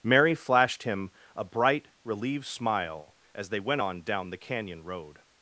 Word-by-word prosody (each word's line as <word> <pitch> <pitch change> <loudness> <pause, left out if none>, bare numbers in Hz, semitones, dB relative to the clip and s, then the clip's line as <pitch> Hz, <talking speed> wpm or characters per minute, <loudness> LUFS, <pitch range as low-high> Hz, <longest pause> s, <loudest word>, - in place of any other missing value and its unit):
Mary 140 +8 +8
flashed 125 -5 +4
him 95 -1 -4 0.2
a - - -4
bright, 120 +9 +2
relieved 125 +5 -4
smile 85 -10 -3 0.2
as - - -9
they - - -2
went 140 +8 0
on 90 -3 -3
down 95 -1 -3
the 90 - -9
canyon 100 -10 -7
road. 90 -4 -11
105 Hz, 165 wpm, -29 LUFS, 90-130 Hz, 0.2 s, Mary